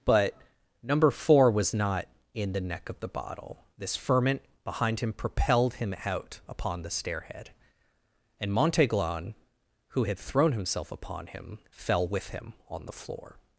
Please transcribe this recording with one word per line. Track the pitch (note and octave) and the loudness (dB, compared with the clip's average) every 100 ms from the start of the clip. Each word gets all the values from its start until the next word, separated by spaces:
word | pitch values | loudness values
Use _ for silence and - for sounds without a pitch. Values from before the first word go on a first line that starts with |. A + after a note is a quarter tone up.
But | - A2 G2+ - - _ _ _ | 6 4 4 -4 -20 _ _ _
number | A#2+ D3+ D3+ | -2 4 4
four | - - D3 B2+ | 4 6 8 8
was | G#2 G2 | 6 2
not | A2 G#2 F#2 - _ _ | 2 2 0 -4 _ _
in | A2+ G2+ | -6 -2
the | F#2+ | -2
neck | F#2 E2+ - | -4 -6 -8
of | F#2 | -10
the | - | -8
bottle: | - G1+ - - - _ - | -6 -8 -10 -12 -16 _ -10
this | G2 | -6
ferment | - - B2+ B2+ C3+ _ _ | -6 2 4 4 0 _ _
behind | - - A2+ A2 | -10 -2 -2 0
him | A2+ | -4
propelled | - A2 - - B2 B2 | -4 -2 0 4 4 2
him | - G#2+ F#2 | -2 -6 -4
out | G#2 F#2 - - - | -4 -4 -6 -18 -14
upon | - G#2 F2 | -6 -6 -6
the | E2 | -6
stairhead, | - F2+ D#2+ - - - - _ _ _ _ _ _ _ _ | -6 -6 -8 -8 -16 -16 -20 _ _ _ _ _ _ _ _
and | G2+ | -2
Montaiglon, | G2+ D#3+ E3 C3+ G#2+ E2 E2 F#2+ - _ _ _ _ _ | 2 2 4 2 2 0 -4 -8 -14 _ _ _ _ _
who | C3+ | -2
had | G#2 G2 | -2 -4
thrown | - C3+ D#3+ | -2 2 2
himself | A#2 F#2 F#2+ D#2+ | 0 -4 -6 -6
upon | - - E2 D#2+ | -10 -10 -10 -10
him, | - - - _ | -14 -12 -16 _
fell | - - F#2+ F2 | -10 0 0 2
with | F#2+ - | -2 -4
him | - - - _ | -12 -12 -18 _
on | E2+ E2+ | -12 -10
the | |
floor. | - - - - - _ | -14 -12 -12 -12 -20 _